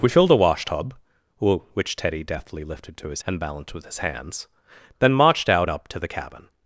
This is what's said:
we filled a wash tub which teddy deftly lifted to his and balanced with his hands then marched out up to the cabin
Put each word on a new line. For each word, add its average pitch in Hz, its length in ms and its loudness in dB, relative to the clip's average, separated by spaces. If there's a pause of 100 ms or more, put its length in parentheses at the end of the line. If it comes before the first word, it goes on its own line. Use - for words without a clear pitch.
we 123 80 4
filled 175 220 6
a 156 40 8
wash 90 300 4
tub 80 300 -6 (440)
which 98 560 -2
teddy 80 280 -4
deftly 78 400 -8
lifted 76 340 -12
to - 120 -12
his 73 160 -10
and 92 140 -4
balanced 76 340 -10
with 82 100 -14
his - 140 -10
hands 69 500 -8 (520)
then 131 120 6
marched 147 380 4
out 87 200 2
up 76 200 -8
to - 100 -10
the 82 80 -6
cabin - 400 -12 (180)